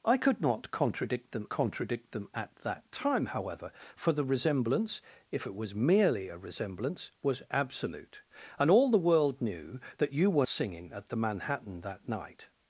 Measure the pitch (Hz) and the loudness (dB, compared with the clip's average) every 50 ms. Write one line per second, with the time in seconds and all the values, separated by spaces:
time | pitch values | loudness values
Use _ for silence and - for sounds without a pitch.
0 | - 220 254 262 - 277 226 - 170 135 113 - - - - - 151 120 - - | 4 4 2 4 4 2 2 4 2 2 2 0 -4 -10 0 0 2 2 2 -2
1 | - 110 127 123 - _ - 113 104 - - - 135 107 - - 123 101 123 117 | -2 -2 -2 -4 -4 _ -8 -8 -6 -4 -2 0 0 0 0 -4 -4 -4 -4 -6
2 | _ _ - 110 101 - - 117 104 - _ _ - 117 95 - _ _ - - | _ _ -8 -8 -8 -6 -6 -8 -8 -8 _ _ -6 -6 -6 -6 _ _ -12 -4
3 | - 285 285 208 135 113 - 117 92 92 85 - 87 - - - - - - - | -2 0 0 0 -2 -2 -4 -4 -4 -4 -6 -8 -10 -14 -14 -16 -20 -20 -16 -2
4 | - 170 156 147 139 131 135 123 - 160 147 135 117 113 127 175 226 208 - - | -2 0 0 0 0 0 0 2 2 2 2 2 2 2 2 2 0 -2 -6 -12
5 | _ - - - _ _ - - - 117 95 101 113 101 101 104 117 151 185 214 | _ -18 -20 -20 _ _ -6 -6 -6 -6 -6 -6 -6 -4 -2 0 4 4 6 6
6 | 208 165 123 101 95 92 87 87 95 87 87 - 113 98 95 90 110 143 185 - | 6 4 2 0 -4 -6 -8 -10 -10 -10 -6 -6 -6 -6 -4 -4 -4 -4 -4 -6
7 | - - _ _ - 139 127 131 - _ - 139 143 127 - - - 95 78 76 | -12 -16 _ _ -2 -2 -2 -2 -6 _ -2 -2 -2 -2 -4 -6 -6 -6 -6 -10
8 | - _ - - - _ - - - - - - 143 151 180 233 277 262 226 196 | -14 _ -20 -20 -20 _ -20 -20 -20 -20 -2 0 4 6 8 8 8 6 4 4
9 | 165 170 170 160 151 143 135 131 123 110 92 82 76 80 113 127 - - - - | 4 4 4 6 4 2 0 0 -2 -2 -2 -4 -8 -10 -12 -12 -14 -16 -2 -2
10 | 156 - 139 143 180 202 175 147 131 - - - 135 101 87 82 87 78 120 104 | -2 0 2 2 2 4 4 4 2 2 0 -2 -2 -4 -4 -10 -12 -12 -12 -14
11 | - - 113 113 113 110 107 92 - - 143 135 120 104 92 85 85 98 95 - | -10 -6 -2 -2 0 0 -2 -4 -4 -4 -4 -4 -6 -10 -10 -8 -8 -10 -10 -10
12 | _ - 113 98 76 - - - - _ _ _ _ | _ -6 -6 -6 -6 -12 -16 -20 -20 _ _ _ _